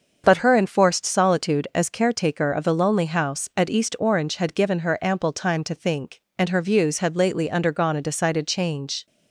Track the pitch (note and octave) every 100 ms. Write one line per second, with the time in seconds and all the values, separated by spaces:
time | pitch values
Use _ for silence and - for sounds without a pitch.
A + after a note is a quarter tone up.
0 | _ _ - F#3 B3 B3 F#3+ - F#3+ -
1 | - - F#3 E3+ - D3 - - E3+ -
2 | A#3 A#3 D#3+ - D3 - D#3 D#3+ F#3+ G#3+
3 | D#3+ E3 C#3+ C#3 - - F3+ G#3+ A3 -
4 | A3 F#3+ D3+ - E3+ - G3 F3 E3+ D#3+
5 | F#3 F#3+ E3 - F#3 E3 D#3 E3 F3+ D3+
6 | C3 - _ - F3+ F#3 E3+ G#3+ D#3 D3+
7 | F3 E3+ F#3 D#3+ D#3+ F3 E3+ D3+ E3 D3+
8 | D3 - E3 D#3+ D3+ - F3 D3 C#3 -
9 | - _ _